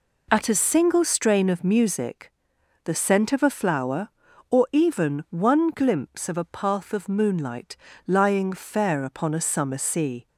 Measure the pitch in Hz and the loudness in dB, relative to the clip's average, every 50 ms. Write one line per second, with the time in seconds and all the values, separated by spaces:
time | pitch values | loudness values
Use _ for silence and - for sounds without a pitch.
0 | _ _ _ _ _ - 220 214 - - 214 - - - - 320 339 349 339 349 | _ _ _ _ _ 0 0 0 2 0 0 0 0 2 2 4 4 4 4 2
1 | 330 - - - - 226 208 196 190 190 180 175 - 180 208 233 233 196 - - | 2 2 -2 0 2 2 2 2 2 0 0 0 0 2 2 2 2 2 -2 -4
2 | 123 117 - _ - - _ _ _ _ _ _ _ _ _ _ _ - 160 - | -6 -8 -10 _ -20 -20 _ _ _ _ _ _ _ _ _ _ _ -6 -4 -4
3 | - - 196 202 220 - 277 269 196 180 - - - 185 160 139 127 127 131 160 | 0 2 2 2 2 0 0 0 0 0 0 0 -2 -2 -2 -2 -2 -4 -4 -6
4 | 208 - _ _ _ _ _ - _ _ - 254 240 - - 294 330 349 294 - | -6 -10 _ _ _ _ _ -20 _ _ 2 2 2 4 4 2 2 2 2 0
5 | 165 147 143 143 - _ - 165 190 233 277 311 330 330 - - 277 254 202 143 | -2 0 -2 -4 -8 _ -6 0 2 4 4 4 2 0 0 0 0 0 0 -2
6 | 117 _ _ - - - 170 175 170 _ - - - 196 196 196 175 - - 208 | -4 _ _ -10 -8 -6 -6 -6 -6 _ -10 -4 -2 -2 -2 -4 -6 -6 -8 -8
7 | - - 196 202 214 208 190 170 147 127 117 123 - _ - _ _ - - - | -4 -4 -2 0 0 0 0 -2 -4 -6 -8 -10 -14 _ -20 _ _ -20 -20 -14
8 | _ - 180 190 196 202 202 196 190 190 185 - - - - 214 208 190 156 139 | _ 0 2 4 4 4 2 0 -2 -2 -6 -8 -12 -6 -2 0 0 0 0 -2
9 | 135 131 _ - 170 156 151 160 - - - 165 147 135 131 135 - - - 175 | -2 -6 _ -4 -4 -2 -2 -2 -2 -2 -2 -2 -2 -2 -4 -4 -4 -4 -2 -2
10 | 156 139 123 120 _ _ _ | -2 -2 -4 -8 _ _ _